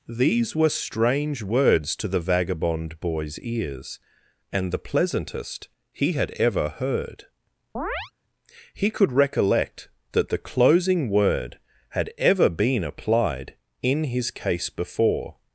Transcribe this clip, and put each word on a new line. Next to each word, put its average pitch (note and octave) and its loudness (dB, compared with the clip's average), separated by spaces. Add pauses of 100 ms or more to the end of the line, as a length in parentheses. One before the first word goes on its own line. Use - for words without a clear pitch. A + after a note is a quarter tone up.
These E3+ 0
were D#3 4
strange C3+ -2
words G2 2
to - -4
the F2+ 0
vagabond E2 -2
boy's D#2 -4
ears, D#2 -6 (520)
and F#2+ -2
the E2+ -2
pleasantest A#2+ -4 (240)
he F#3 -2
had A#2 -2
ever F#2+ 0
heard. A#2+ -4 (1500)
He G#3+ -2
could E3 2
recollect A#2 2 (240)
that F2+ 2
the F2 -2
closing E3 2
word F2 2 (320)
had F2 -2
ever E3 4
been G#2 0
applied D#2 -2 (280)
in D3 0
his B2 -4
case - -2
before. F2 -2 (180)